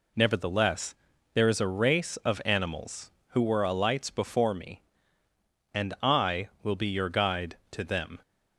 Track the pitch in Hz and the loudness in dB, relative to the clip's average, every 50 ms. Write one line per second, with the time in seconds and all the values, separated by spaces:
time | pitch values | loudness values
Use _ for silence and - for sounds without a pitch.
0 | _ _ _ 107 113 110 110 90 - 87 90 104 110 98 80 - - - - _ | _ _ _ 2 4 4 4 0 -2 -2 2 2 2 2 2 -2 -8 -12 -14 _
1 | _ _ _ _ _ _ _ 110 113 113 107 - 107 95 92 98 113 131 156 175 | _ _ _ _ _ _ _ 4 4 4 4 2 0 -2 0 2 2 2 2 2
2 | 170 - - - _ 120 104 - - 107 104 98 92 85 78 76 - - - - | -2 -6 -12 -2 _ -2 -2 0 0 0 2 2 0 -2 -6 -8 -10 -12 -14 -14
3 | - - _ _ _ _ - 123 117 110 110 104 101 92 92 92 98 110 127 139 | -14 -18 _ _ _ _ 0 0 2 2 2 2 2 0 0 2 0 0 0 -2
4 | - - - - - - - 123 117 110 101 87 - - - - _ _ _ _ | -6 -6 -4 -4 -4 -2 0 0 2 2 0 -4 -8 -12 -16 -18 _ _ _ _
5 | _ _ _ _ _ _ _ _ _ _ _ _ _ _ - 104 101 98 - - | _ _ _ _ _ _ _ _ _ _ _ _ _ _ -4 -4 -4 -4 -4 -2
6 | - 131 143 143 104 92 87 87 98 - _ _ - 107 101 92 110 104 95 95 | 0 2 2 2 2 0 -2 -2 -6 -8 _ _ -4 -4 -2 -2 -2 -2 0 -2
7 | 95 90 85 107 104 95 90 87 90 82 - _ _ _ - - 90 - 104 90 | -2 0 2 2 2 2 0 -2 -6 -8 -10 _ _ _ -10 -10 -6 -4 -4 -4
8 | 78 - 82 - _ _ _ _ _ _ _ | -4 -6 -12 -18 _ _ _ _ _ _ _